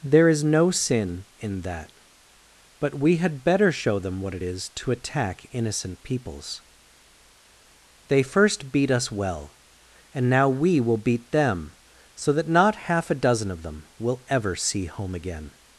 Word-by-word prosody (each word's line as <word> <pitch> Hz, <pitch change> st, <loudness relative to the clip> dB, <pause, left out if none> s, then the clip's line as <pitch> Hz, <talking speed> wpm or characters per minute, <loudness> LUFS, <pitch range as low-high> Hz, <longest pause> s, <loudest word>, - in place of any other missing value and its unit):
There 155 Hz, +3 st, +7 dB
is 155 Hz, -2 st, +4 dB
no 155 Hz, +4 st, +5 dB
sin 100 Hz, -, 0 dB
in 100 Hz, -4 st, -7 dB
that. 85 Hz, -4 st, -9 dB, 0.9 s
But 145 Hz, -1 st, -3 dB
we 165 Hz, +5 st, +4 dB
had 155 Hz, -6 st, -2 dB
better 190 Hz, +4 st, +5 dB
show 110 Hz, -9 st, -1 dB
them 95 Hz, 0 st, -7 dB
what 95 Hz, 0 st, -6 dB
it 95 Hz, -1 st, -8 dB
is 90 Hz, +1 st, -6 dB
to -, -, -5 dB
attack -, -, -4 dB
innocent 105 Hz, -7 st, -5 dB
peoples. 125 Hz, -, -8 dB, 1.5 s
They 140 Hz, -1 st, +5 dB
first 195 Hz, -1 st, +2 dB
beat 140 Hz, -1 st, +2 dB
us 125 Hz, 0 st, +1 dB
well, 90 Hz, -8 st, -6 dB, 0.6 s
and 125 Hz, -1 st, 0 dB
now 135 Hz, +1 st, +5 dB
we 150 Hz, +4 st, +3 dB
will 115 Hz, -2 st, +1 dB
beat 120 Hz, +2 st, -2 dB
them 115 Hz, -, 0 dB, 0.4 s
so 145 Hz, -, +1 dB
that 160 Hz, +2 st, -1 dB
not 180 Hz, +6 st, +5 dB
half 170 Hz, -5 st, -2 dB
a -, -, +3 dB
dozen 120 Hz, -, +1 dB
of 85 Hz, -3 st, -10 dB
them 80 Hz, -2 st, -13 dB
will 125 Hz, +2 st, -3 dB
ever 110 Hz, -10 st, 0 dB
see 95 Hz, -3 st, -1 dB
home 95 Hz, +3 st, -9 dB
again." 80 Hz, -4 st, -10 dB
125 Hz, 165 wpm, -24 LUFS, 95-150 Hz, 1.5 s, There